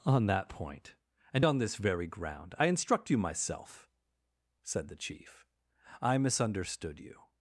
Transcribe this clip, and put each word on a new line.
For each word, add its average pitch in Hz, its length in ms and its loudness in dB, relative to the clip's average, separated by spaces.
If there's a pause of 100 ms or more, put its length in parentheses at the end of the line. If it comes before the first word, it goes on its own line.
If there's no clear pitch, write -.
"On 131 200 6
that 95 240 2
point, - 460 -12 (380)
and 135 120 4
on 151 140 6
this 113 180 0
very 90 320 0
ground, 80 500 -10
I 156 100 4
instruct 196 420 0
you 139 80 4
myself!" - 720 -4 (720)
said 76 260 -4
the 76 60 -14
chief. - 520 -14 (540)
"I 127 160 2
misunderstood 107 840 -2
you." - 280 -18 (140)